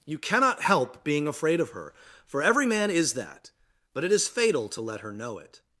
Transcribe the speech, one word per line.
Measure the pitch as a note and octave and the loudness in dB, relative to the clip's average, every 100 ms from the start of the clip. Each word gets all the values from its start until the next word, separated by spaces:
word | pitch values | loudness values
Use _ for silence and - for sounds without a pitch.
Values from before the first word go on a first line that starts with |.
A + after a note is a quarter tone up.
You | - D3+ | -10 -10
cannot | - G#3+ C4+ - | 0 4 4 2
help | - F#3 B2+ - | 2 2 2 -4
being | D3+ D3 D3 | -2 0 -2
afraid | - D#3+ E3+ | -2 0 2
of | C#3 | 0
her, | F#2 D2+ _ - - | -6 -14 _ -20 -20
for | _ C#3 | _ 0
every | E3 B3 | 2 4
man | B3+ G#3+ G#3 | 2 2 2
is | E3+ D#3+ | 2 0
that; | B2+ E2+ - - _ _ _ _ | -2 -8 -14 -20 _ _ _ _
but | C3 | -6
it | F3 | 2
is | G3+ - | 2 2
fatal | A#3+ A3+ D3+ G#2+ | 0 0 0 -4
to | - | -8
let | A2+ G#2+ | -8 -8
her | G#2+ | -10
know | G#2 A#2+ G2 | -10 -10 -12
it. | - - _ _ | -16 -20 _ _